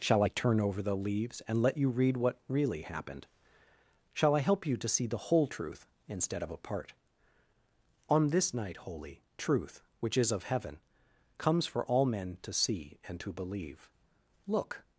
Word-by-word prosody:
Shall 110 -3 +5
I 105 - +5
turn 115 -3 +2
over 100 0 0
the 100 -1 -1
leaves 105 +4 -3
and 115 +1 +1
let 130 +2 +4
you 140 -2 +2
read 130 +1 +3
what 125 0 +1
really 135 - 0
happened? - - -9 0.9
Shall 150 -1 +5
I 150 - +5
help 195 +5 +2
you 130 -5 +1
to 115 - -5
see 115 +1 +3
the - - -5
whole 165 -3 +6
truth - - -9 0.2
instead - - -2
of - - -5
a - - -9
part? - - -8 1.1
On 150 0 +5
this 180 0 +3
night 105 -8 -5
holy - - -12 0.2
Truth, - - -1 0.2
which 115 +2 -1
is 120 -2 +5
of 100 -4 -2
Heaven, 80 - -4 0.6
comes 160 +1 +3
for 120 - -3
all 130 +3 +4
men 95 -7 -3
to - - -9
see 75 -1 0
and 85 0 -9
to 100 - -6
believe. 95 -2 -8 0.6
Look!" - - -2
120 Hz, 180 wpm, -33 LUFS, 100-135 Hz, 1.1 s, whole